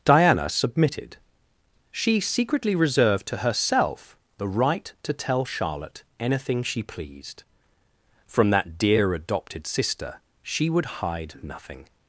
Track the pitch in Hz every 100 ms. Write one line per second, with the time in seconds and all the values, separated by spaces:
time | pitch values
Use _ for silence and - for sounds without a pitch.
0 | - 147 175 95 73 - 123 160 160 -
1 | - - _ _ _ _ _ _ _ -
2 | - 220 - - 240 294 214 180 160 131
3 | 113 98 - 110 123 - - 254 78 69
4 | - - _ _ 101 101 131 175 - _
5 | - 147 - 127 131 - 85 73 76 -
6 | _ _ 120 135 - 123 120 120 110 -
7 | 73 69 - - _ _ _ _ _ _
8 | _ _ _ - 104 101 85 82 104 110
9 | 98 85 80 98 - - - - - -
10 | 65 - _ _ - - 160 165 170 -
11 | 87 82 80 - 78 - - 65 67 _